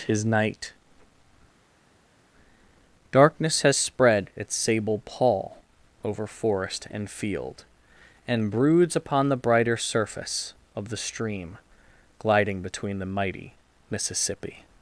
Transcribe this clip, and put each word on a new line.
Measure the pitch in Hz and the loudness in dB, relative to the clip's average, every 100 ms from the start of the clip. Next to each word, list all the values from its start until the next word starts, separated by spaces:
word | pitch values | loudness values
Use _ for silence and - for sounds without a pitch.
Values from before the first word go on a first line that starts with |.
| - | 0
'Tis | 107 | 0
night. | 110 110 107 - - - _ _ _ _ _ _ _ _ _ _ _ _ _ _ _ _ _ _ _ _ _ _ _ | 2 2 2 -2 -14 -16 _ _ _ _ _ _ _ _ _ _ _ _ _ _ _ _ _ _ _ _ _ _ _
Darkness | 131 151 - 156 - | 6 6 6 -2 2
has | 143 - | 2 2
spread | - - 127 107 92 | -2 4 4 6 0
its | - 107 - | -10 -8 -4
sable | - 110 104 107 | 0 0 0 -4
pall | - - 127 98 - - _ _ _ _ | -6 0 2 2 -4 -14 _ _ _ _
over | 107 101 107 | -8 -6 -8
forest | - 113 98 95 - - | -2 -2 0 -2 -8 -10
and | 104 101 | -8 -8
field, | - 107 82 64 - - _ _ - - _ - | -6 -6 -4 -8 -14 -20 _ _ -20 -20 _ -4
and | 120 107 | -2 0
broods | 110 139 170 170 160 | 2 4 4 4 0
upon | - 143 139 | 0 0 2
the | 131 | 0
brighter | 120 117 117 117 | 4 4 4 0
surface | - 117 104 - - - - - _ | -2 -2 -2 -6 -8 -8 -10 -16 _
of | - 101 | -10 -8
the | 110 | -8
stream | - - 113 101 85 101 _ _ _ - _ _ | -8 -6 -6 -6 -10 -16 _ _ _ -20 _ _
gliding | 107 104 104 95 | 2 4 4 -2
between | 92 - 104 98 | -6 -8 -6 -6
the | 92 | -4
mighty | 98 98 90 90 _ _ _ _ | -2 -4 -6 -14 _ _ _ _
Mississippi. | 104 - - - 95 - - - _ | -6 -4 -4 -4 -4 -10 -14 -20 _